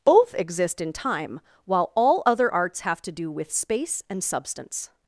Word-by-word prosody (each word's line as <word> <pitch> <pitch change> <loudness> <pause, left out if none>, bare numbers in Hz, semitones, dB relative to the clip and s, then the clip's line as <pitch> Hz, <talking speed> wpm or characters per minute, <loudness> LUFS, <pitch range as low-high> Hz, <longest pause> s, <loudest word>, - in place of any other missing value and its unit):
Both 470 +2 +8
exist 175 0 -2
in 160 -1 -5
time, 265 - -4 0.2
while 185 -2 +1
all 275 - +5
other 240 0 +4
arts 175 +1 -1
have 165 -2 -2
to 185 - -8
do 165 -1 -7
with 155 0 -8
space 230 - -1
and 190 -2 -3
substance. - - -4
185 Hz, 175 wpm, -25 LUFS, 170-240 Hz, 0.2 s, Both